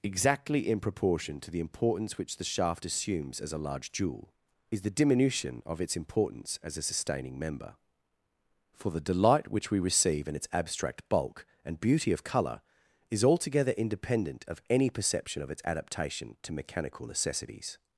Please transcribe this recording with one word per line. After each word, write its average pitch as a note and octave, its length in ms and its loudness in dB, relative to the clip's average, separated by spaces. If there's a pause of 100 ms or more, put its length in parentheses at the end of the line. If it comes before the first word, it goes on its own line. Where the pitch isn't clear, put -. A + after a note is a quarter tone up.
Exactly C#3 640 2
in G#2+ 120 2
proportion F2 600 0
to - 100 -12
the E2+ 80 -2
importance G#2 580 -2
which - 200 -6
the F#2 60 -8
shaft E2+ 420 0
assumes D#2+ 540 -2
as D2+ 140 -6
a D2+ 100 -4
large C#2 280 -6
jewel, D2+ 420 -2 (380)
is G#2 100 -2
the G2 160 -2
diminution B2+ 680 4
of D#2+ 160 -4
its E2+ 160 -2
importance E2 640 -2
as D#2 140 -8
a D#2 60 -6
sustaining C2 540 -4
member; C#2 380 -6 (960)
for - 220 -4
the D#2+ 200 0
delight A2 380 6
which G2+ 200 -2
we G2+ 80 4
receive E2 500 2
in D2 80 -4
its - 160 -6
abstract - 560 -4
bulk, D2+ 360 0 (200)
and D#2+ 160 -6
beauty A#2+ 320 4
of D#2+ 100 -2
color, C#2+ 380 0 (500)
is G#2+ 140 2
altogether C#3 480 4
independent G#2 760 -2
of E2+ 220 -8
any B2+ 200 6
perception - 540 -2
of C2+ 80 -8
its D#2 140 -8
adaptation D2 760 -4
to - 100 -8
mechanical D2 520 -6
necessities. - 720 -6 (200)